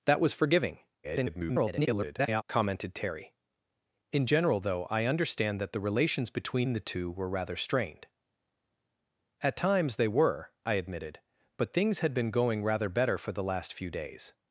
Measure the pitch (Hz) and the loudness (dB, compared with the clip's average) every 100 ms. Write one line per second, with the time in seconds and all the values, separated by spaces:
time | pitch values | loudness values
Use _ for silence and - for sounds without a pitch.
0 | - 151 160 - 147 170 117 78 _ _ | 4 4 4 4 4 4 2 -4 _ _
1 | - - 127 80 - 127 110 107 147 104 | -4 -2 -2 -2 0 2 0 2 0 0
2 | 80 73 143 110 - 117 104 95 92 - | -2 -2 0 0 0 0 2 0 -4 -4
3 | 98 78 - _ _ _ _ _ _ _ | -4 -6 -12 _ _ _ _ _ _ _
4 | _ 147 127 151 170 104 98 90 90 110 | _ -2 2 4 4 2 0 -2 -2 0
5 | 117 160 165 - 107 104 98 107 101 107 | 0 0 -2 0 0 0 -4 -2 0 2
6 | 160 - 120 - - 127 127 117 - 92 | 2 0 -2 -4 -4 -2 0 -2 -4 -4
7 | 87 90 92 95 87 87 - 135 95 - | -4 -4 -4 -2 -4 -6 -2 -2 -2 -10
8 | - _ _ _ _ _ _ _ _ _ | -20 _ _ _ _ _ _ _ _ _
9 | _ _ _ _ 139 - 185 196 151 117 | _ _ _ _ -2 0 0 2 0 0
10 | 110 113 156 73 - _ - 104 90 87 | 2 4 2 2 -8 _ -2 -2 -2 -8
11 | 80 - _ _ _ - 120 175 214 208 | -8 -12 _ _ _ -4 0 2 0 0
12 | 160 127 117 120 120 107 107 107 104 95 | 0 0 0 2 2 2 0 0 0 2
13 | 123 92 - 98 95 92 - - 90 82 | 2 0 -4 -4 -2 -2 -4 -6 -6 -6
14 | 73 - - _ _ | -8 -10 -14 _ _